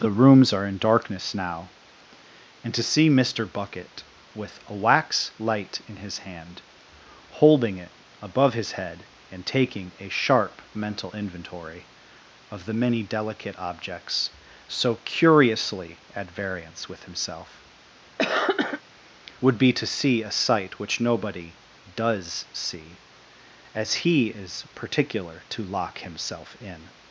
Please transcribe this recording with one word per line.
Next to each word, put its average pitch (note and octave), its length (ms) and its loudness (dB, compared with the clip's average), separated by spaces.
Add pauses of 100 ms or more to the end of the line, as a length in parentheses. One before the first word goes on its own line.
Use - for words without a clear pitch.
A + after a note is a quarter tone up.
The A2 80 0
rooms C3 420 10
are G2 140 0
in G2 140 -4
darkness A2 560 2
now; F2+ 340 -6 (920)
and A#2 100 -6
to A#2+ 80 -2
see D#3 260 4
Mister C3 380 4
Bucket F#2+ 560 -10 (320)
with G#2 320 -12
a - 80 -14
wax A2+ 640 2
light A2 500 -4
in G2+ 100 -14
his G2 220 -10
hand, F2 440 -14 (640)
holding C3 500 6
it F2 140 -12 (280)
above A#2 360 2
his A2+ 160 -4
head F2 320 -8 (280)
and F#2 140 -12
taking A2+ 540 -2
a G2 100 -12
sharp - 540 0 (100)
mental G#2 400 -6
inventory F2 720 -10 (640)
of F#2+ 160 -10
the G#2+ 80 -4
many A#2 300 0
delicate G#2+ 560 -6
objects F2 720 -8 (360)
so A#2 380 -2
curiously A2 920 4 (160)
at F#2+ 160 -8
variance F2+ 580 -8
with F2+ 140 -14
himself, - 580 -12 (1800)
would B2+ 180 4
be B2+ 140 4
to A2+ 140 -4
see A#2+ 360 0
a G#2 80 -10
sight G2+ 480 -2
which G#2 220 -4
nobody F#2+ 540 -2 (420)
DOES G#2 560 -2
see, E2 480 -10 (760)
as A2 320 -4
he D3 200 4
is G2 380 -10 (120)
particular F#2 720 -4
to A2 160 -8
lock F#2 380 -6
himself E2 580 -12
in. E2+ 300 -14 (200)